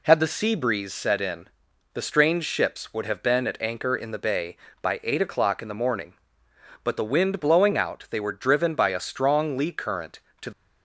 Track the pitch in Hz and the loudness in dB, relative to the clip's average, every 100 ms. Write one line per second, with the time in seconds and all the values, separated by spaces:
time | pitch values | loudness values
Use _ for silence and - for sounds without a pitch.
0 | - 160 156 - 220 208 123 107 98 - | 6 4 4 0 0 0 0 0 -4 -4
1 | 117 101 95 85 - _ _ _ _ 123 | 0 0 0 -6 -12 _ _ _ _ -6
2 | - 151 151 170 - - 117 - - 110 | 0 4 4 2 -2 0 0 -2 -8 -6
3 | 107 104 123 123 120 - 110 117 131 127 | -4 -2 0 0 0 -4 -6 -4 -4 -4
4 | 113 107 110 98 85 - - _ 92 98 | -4 -4 -2 -2 -4 -12 -20 _ -4 -2
5 | 113 143 190 - 104 98 110 107 127 110 | -2 -2 -2 2 0 0 -6 -2 -2 -2
6 | 80 _ _ _ _ _ - - - 117 | -6 _ _ _ _ _ -20 -8 -4 -2
7 | 107 139 190 190 151 170 202 143 87 - | 0 2 0 0 4 4 4 2 -2 -6
8 | - 113 104 98 127 143 165 151 98 92 | -8 -4 -4 -2 2 4 2 2 2 2
9 | - - 135 147 156 131 156 - - 92 | -6 0 2 2 0 -2 -2 -4 -6 -6
10 | 80 - _ _ 123 104 _ _ | -6 -14 _ _ -14 -14 _ _